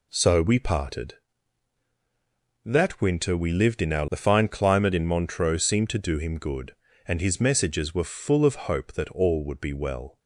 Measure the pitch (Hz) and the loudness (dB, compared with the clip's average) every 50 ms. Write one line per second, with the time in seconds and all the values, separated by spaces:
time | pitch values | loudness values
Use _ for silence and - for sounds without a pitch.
0 | _ _ - - - 98 87 85 80 87 120 123 - - 90 73 71 69 - - | _ _ -6 2 4 4 4 4 4 4 2 2 2 0 -2 -2 -2 -6 -8 -10
1 | 60 - - _ _ _ _ _ _ _ _ _ _ _ _ _ _ _ _ _ | -10 -12 -14 _ _ _ _ _ _ _ _ _ _ _ _ _ _ _ _ _
2 | _ _ _ _ _ _ _ _ _ _ _ _ _ 110 120 151 180 190 - _ | _ _ _ _ _ _ _ _ _ _ _ _ _ 0 2 2 2 2 0 _
3 | 107 95 90 82 - 98 90 85 85 85 85 90 107 117 113 - 90 78 78 76 | 0 0 2 0 -2 -2 -2 0 0 0 2 2 2 2 2 0 -2 0 0 -2
4 | 73 73 - - - 104 101 107 110 104 - - 101 98 95 98 101 98 90 85 | -2 -2 -4 0 2 4 4 4 4 2 0 0 2 4 4 4 2 2 2 0
5 | 82 82 85 85 87 - - - 90 80 80 82 - - 107 104 110 - - 104 | 0 0 0 0 -2 -4 -2 -2 0 0 0 0 0 0 0 0 -2 -2 -4 -4
6 | - 90 78 73 80 82 80 80 - 78 69 65 64 - - _ _ _ _ _ | -2 -2 -2 -2 -2 -4 -6 -4 -6 -6 -6 -6 -8 -12 -16 _ _ _ _ _
7 | _ - 90 82 92 98 85 - 117 131 139 - - 82 73 82 78 78 80 90 | _ -6 -4 -2 0 -2 0 2 2 2 2 2 0 -2 -2 -4 -4 -2 -2 -4
8 | 80 - - - - - 143 147 147 143 131 - - - 85 71 - - - - | -4 -4 -8 -12 -2 0 2 4 4 2 2 0 -4 -4 -4 -4 -4 -6 -8 -8
9 | 78 - - 82 92 90 82 78 73 73 71 - - 73 69 69 71 69 65 62 | -8 -6 -2 0 2 2 2 0 -2 -6 -8 -6 -6 -6 -6 -4 -6 -6 -6 -8
10 | 64 69 _ _ _ | -10 -14 _ _ _